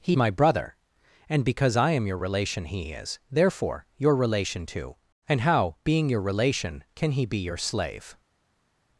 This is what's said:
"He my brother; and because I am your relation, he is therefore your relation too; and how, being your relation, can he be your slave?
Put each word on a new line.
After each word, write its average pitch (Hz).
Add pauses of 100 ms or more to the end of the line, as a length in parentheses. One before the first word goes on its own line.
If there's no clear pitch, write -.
"He 175
my 120
brother; 101 (540)
and 147
because 123
I 135
am 117
your 92
relation, 98
he 82
is - (120)
therefore 151 (120)
your 143
relation 107
too; 67 (320)
and 135
how, 120
being 156
your 110
relation, 98 (120)
can 156
he 131
be 107
your 87
slave? - (840)